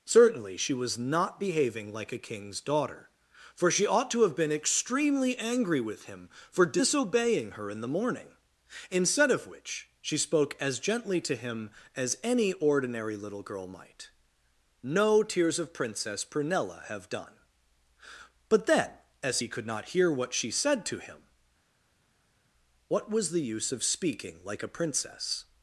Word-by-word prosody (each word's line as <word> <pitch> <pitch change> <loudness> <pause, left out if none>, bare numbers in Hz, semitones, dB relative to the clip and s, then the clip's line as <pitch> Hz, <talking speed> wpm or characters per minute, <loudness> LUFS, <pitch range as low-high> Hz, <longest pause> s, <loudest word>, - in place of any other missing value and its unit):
Certainly 225 - +6
she 145 - 0
was 125 -3 -2
not 160 +11 0
behaving 120 - -1
like 110 -2 -8
a 125 - -5
King's 100 -4 -9
daughter, 145 +5 -2 0.5
for 175 0 +3
she 190 +6 +4
ought 255 +4 +2
to 235 -1 +4
have 210 - +4
been 160 -2 +1
extremely 255 - +2
angry 225 - 0
with 110 -2 -8
him 90 -3 -16 0.2
for 180 - +6
disobeying 235 - +2
her 105 +1 -9
in 105 +2 -9
the 115 - -7
morning, 190 - -3 0.5
instead 180 - +5
of - - +1
which - - -9
she 155 - -2
spoke 150 0 +2
as 140 -4 -1
gently 200 - -1
to 145 -3 -2
him 115 -3 -8 0.3
as 130 -1 0
any 230 -5 +2
ordinary 125 -9 0
little 100 -1 -10
girl 95 -1 -10
might',» 95 -2 -17 0.7
no 210 - +5
TEARS 175 -6 +1
OF 165 - -6
PRINCESS 105 -1 -3
PRUNELLA 150 +5 -3
have - - -10
done. - - -8 1.1
But - - +4
then, - - +4 0.3
as - - +1
he 120 - 0
could 120 -1 -8
not 110 -2 -6
hear 180 -2 +3
what 125 -2 -3
she 120 -3 0
said 285 - +2
to - - -4
him, - - -17 1.6
what 215 - -2
was 215 -6 0
the 175 -1 +1
use 110 0 -3
of 125 -4 -5
speaking - - -1
like - - -8
a - - -6
princess - - -2
150 Hz, 160 wpm, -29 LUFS, -, 1.6 s, Certainly